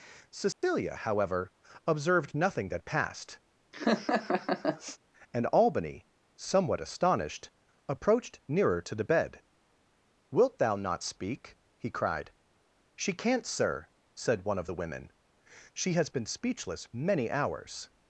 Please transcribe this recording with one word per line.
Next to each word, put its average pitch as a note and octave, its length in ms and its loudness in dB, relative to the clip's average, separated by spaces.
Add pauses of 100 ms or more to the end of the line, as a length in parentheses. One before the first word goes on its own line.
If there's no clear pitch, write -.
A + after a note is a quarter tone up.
(300)
Cecilia, G3+ 640 -2
however, F#2 560 0 (340)
observed D#3+ 480 2
nothing D3 360 0
that F2 200 -6
passed; - 500 -2 (1900)
and A#2+ 140 0
Albany, A#2 580 4 (300)
somewhat E3 440 2
astonished, A2+ 680 -2 (400)
approached G#3 580 2
nearer C3 360 2
to - 100 -10
the G#2+ 160 -4
bed; C#3 320 2 (880)
"Wilt A#3+ 300 4
thou A2 160 4
not F#2+ 280 -2
speak?" - 540 -8 (200)
he A#2 160 -6
cried. D#2+ 420 -2 (600)
"She - 160 -2
can't, A#3 340 0
Sir," D#2 440 -2 (260)
said G2 300 0
one G2+ 120 0
of E2+ 100 -4
the F2 140 -6
women; C#2+ 320 -8 (600)
"she - 180 -2
has D#3+ 160 2
been A#2 180 -4
speechless - 680 -6
many C#3+ 360 0
hours." G2 600 -4 (200)